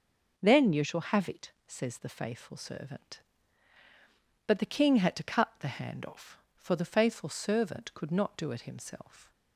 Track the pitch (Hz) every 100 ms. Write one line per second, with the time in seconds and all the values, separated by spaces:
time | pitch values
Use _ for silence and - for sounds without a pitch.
0 | _ _ _ _ 185 285 247 147 143 170
1 | - 208 180 - - _ _ - 127 -
2 | 120 - 117 117 - 139 - - 135 -
3 | _ - _ _ _ _ _ _ - -
4 | _ _ _ _ - 202 - - 294 254
5 | 180 - - - 226 _ 139 - 123 131
6 | - - - - _ _ - 170 170 220
7 | 226 - 151 - - 220 208 - - -
8 | 156 175 202 - 156 117 - 123 - -
9 | - - - _ _